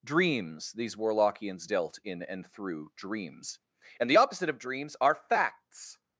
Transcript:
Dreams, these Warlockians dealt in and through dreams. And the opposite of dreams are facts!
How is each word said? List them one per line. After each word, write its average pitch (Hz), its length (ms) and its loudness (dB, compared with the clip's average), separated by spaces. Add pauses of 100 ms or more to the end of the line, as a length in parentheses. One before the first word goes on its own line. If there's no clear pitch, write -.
Dreams, 135 680 0
these 107 240 -6
Warlockians 104 720 2
dealt 90 380 -2
in 90 180 -8
and 90 240 -10
through 82 500 -8
dreams. 98 640 -10 (400)
And 120 100 0
the 160 80 8
opposite 196 320 4
of 131 100 -4
dreams 131 420 -8
are 143 140 6
facts! - 840 -4 (220)